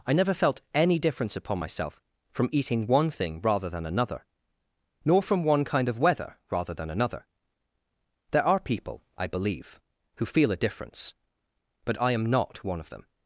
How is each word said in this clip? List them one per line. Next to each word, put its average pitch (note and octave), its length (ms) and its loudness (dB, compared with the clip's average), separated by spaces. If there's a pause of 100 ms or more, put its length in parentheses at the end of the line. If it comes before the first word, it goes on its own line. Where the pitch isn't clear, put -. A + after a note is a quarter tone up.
I C3+ 60 2
never F#3 200 2
felt D#3 280 0 (120)
any E3+ 240 4
difference C#3+ 380 0
upon F#2+ 240 -2
myself D#2 440 -4 (300)
from B2 200 0
eating A#2 360 0
one C#3 240 2
thing E2 320 -6
rather G2 280 0
than E2 160 -6
another, F2+ 400 -4 (800)
nor F#3 200 4
from F#3 200 0
one D3 220 2
kind B2+ 240 0
of A2+ 100 -4
weather - 380 0 (140)
rather F2 220 -2
than D#2+ 180 -6
another. A2+ 340 -2 (1040)
There C#3 140 2
are F#3 140 4
people. - 420 -4 (160)
I F#2 80 -2
believe, F#2 540 -4 (380)
who A2+ 80 -2
feel C#3+ 260 2
a F2+ 60 0
difference; - 580 -6 (720)
but A2+ 140 -2
I B2 120 2
am A2+ 140 0
not A#2 380 -2
one F2+ 160 -4
of D#2 100 -14
them. G1+ 180 -16 (180)